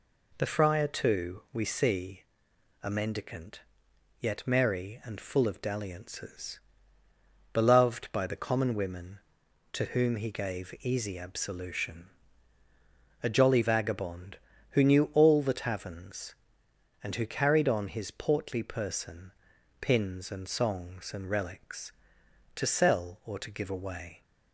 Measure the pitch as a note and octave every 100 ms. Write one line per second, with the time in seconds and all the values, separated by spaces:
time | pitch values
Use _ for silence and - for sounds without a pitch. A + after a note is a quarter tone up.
0 | _ _ _ - C#3 - D3+ D3+ D3 -
1 | B2+ G2 F2 F2+ _ A#2+ G#2+ - C3 F#2+
2 | F#2 F#2+ _ _ _ _ _ _ G2+ G2+
3 | A2 G#2+ - F2 E2+ - _ _ _ _
4 | _ _ A#2 G#2 - B2+ B2 F#2 F#2+ A#2
5 | A2+ G#2 - C#3 A2+ F#2 G#2 G#2 G2+ F2+
6 | - - - - - - _ _ _ _
7 | _ _ _ _ _ A2+ A2+ B2+ B2 A2+
8 | - G#2+ F#2+ F#2+ - C3 C3 G#2+ F#2+ F2+
9 | F2 G2 _ _ _ _ _ - G#2+ B2
10 | B2 A2+ A2 G#2+ G2 F#2 F#2 - B2 B2+
11 | G#2+ F2+ F2+ - - F2+ F2+ - - E2+
12 | F2+ _ _ _ _ _ _ _ _ _
13 | _ _ B2 A2 C3 B2+ A2+ A2+ G#2+ G2
14 | F2+ E2+ F#2 - _ - _ - C#3 C#3+
15 | D3 D3+ D#3 D3+ C3+ B2 C3 G#2 F#2+ E2+
16 | F#2 - - - _ _ _ _ _ _
17 | G#2 G2 A2 - C#3+ D#3 C#3 A2 G2+ A#2
18 | G2 - - D3 - A#2+ - - G2 -
19 | - E2 F#2 _ _ _ _ _ - A#2+
20 | G2 F#2 - G2 F#2 - A#2 F#2+ F2 F#2
21 | - G2+ F#2+ G#2 F2+ - _ - - _
22 | _ _ _ _ _ - C3 - F3+ G2
23 | F2 F#2+ - G2+ - G2+ F#2+ F#2 F#2+ F2+
24 | E2+ - _ _ _